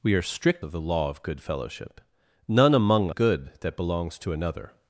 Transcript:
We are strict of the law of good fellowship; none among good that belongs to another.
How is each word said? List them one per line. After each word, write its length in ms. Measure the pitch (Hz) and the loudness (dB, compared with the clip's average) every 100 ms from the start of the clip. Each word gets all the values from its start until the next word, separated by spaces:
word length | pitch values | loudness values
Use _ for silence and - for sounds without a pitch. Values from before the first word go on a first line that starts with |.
We 120 | 110 | 2
are 80 | 98 | 0
strict 420 | - - 170 175 | -2 -2 -2 -2
of 80 | 76 | -8
the 100 | 82 | -8
law 300 | 80 82 73 | -2 -2 -2
of 100 | 71 | -4
good 220 | - 73 | -8 -8
fellowship; 580 | - 73 57 - - - _ _ _ _ - | -6 -6 -8 -12 -16 -18 _ _ _ _ 0
none 240 | 110 143 | 4 6
among 380 | 139 104 107 92 | 6 6 4 2
good 440 | - 117 80 69 - | 2 2 2 -4 -8
that 180 | 87 - | -8 -4
belongs 400 | 87 85 85 - | -2 -2 -4 -6
to 160 | 98 | -6
another. 400 | 78 85 - - _ | -4 -4 -6 -14 _